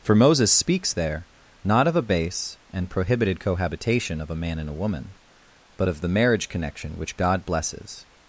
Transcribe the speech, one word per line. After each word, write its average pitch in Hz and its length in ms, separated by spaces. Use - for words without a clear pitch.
For 107 140
Moses 123 360
speaks - 420
there 80 340
not 117 240
of 170 80
a 170 60
base 90 560
and 90 180
prohibited 98 500
cohabitation 90 800
of 78 120
a 80 40
man 82 220
and 76 120
a 73 40
woman, 87 420
but 95 120
of 78 120
the 85 80
marriage 107 400
connection 80 480
which 82 220
God 90 260
blesses. - 600